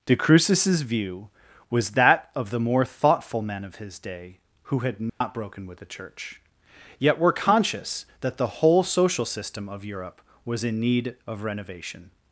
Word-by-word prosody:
De 125 - +5
Crucis's 175 - +5
view 105 -6 -5 0.4
was 120 -3 -1
that - - +5
of - - -5
the 120 - -4
more 120 +3 +2
thoughtful 130 -3 +1
men 100 -2 -7
of 90 - -16
his 100 -4 -14
day 90 -1 -13 0.3
who 135 - -3
had 120 -4 -5
not 120 +3 -5
broken 100 -4 -10
with 90 -1 -17
the - - -18
Church, - - -13 0.6
yet 150 +3 +3
were 175 +1 +4
conscious 210 +3 0
that 130 0 -5
the 125 -4 -4
whole 165 +4 +6
social 180 -8 +1
system 105 -2 -7
of 100 0 -13
Europe 95 -3 -11 0.2
was 120 -1 -4
in 115 -2 -3
need 120 +1 -1
of 110 -3 -10
renovation. 100 -5 -10
115 Hz, 170 wpm, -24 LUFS, 100-135 Hz, 0.6 s, whole